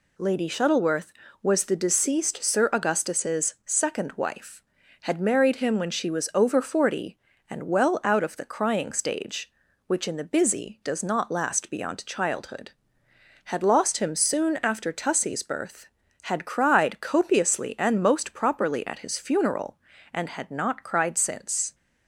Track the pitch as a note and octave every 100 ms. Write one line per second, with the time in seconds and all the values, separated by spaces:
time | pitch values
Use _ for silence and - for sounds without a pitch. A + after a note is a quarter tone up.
0 | _ - F#3+ F#3 E3 - C4 D4+ E3 D3+
1 | - _ - _ F#3+ G3 - F3+ F3+ -
2 | - D4 D#4+ - - G#3 A#3 A3+ E3+ E3
3 | - E3+ E3 D#3+ D#3 - - - D4+ C4
4 | E3+ - E2 - - - _ _ _ _
5 | - E3+ G3 C4 C4+ C4 B3 A3 F3 -
6 | F3 D#3+ - F#3+ A#3+ C4+ B3+ D#4+ C4+ -
7 | - - _ _ _ C#3+ D#3+ F#3 C#4 F4+
8 | G3+ G#3 E3 - - - A3 G#3+ - -
9 | - - - - - _ _ _ _ F3+
10 | F#3 D#3 D3 D#4 D#4 - - - - D3+
11 | F3+ A3+ - F3 C#3+ - - - E2+ F2
12 | - - F3+ G2+ - - - _ _ _
13 | _ _ _ _ - F3+ F#3+ B3+ F#4 -
14 | F3 D#3+ - D4 D#4+ D#4 A3+ A3 E3 D#3+
15 | C4 D#4+ - - - D2 - - - _
16 | _ _ - F3 - - C#4 A#3+ D#3 -
17 | - D#4 F4 A3+ E3+ - C3 - G#3 G#3+
18 | F#3 D4+ - - A#3 C#4 E3 C#3+ - -
19 | - - - E4 C4 - - _ _ -
20 | - - E3+ - - C#3 G3+ - - E3+
21 | E3 E3+ - - - - - _ _ _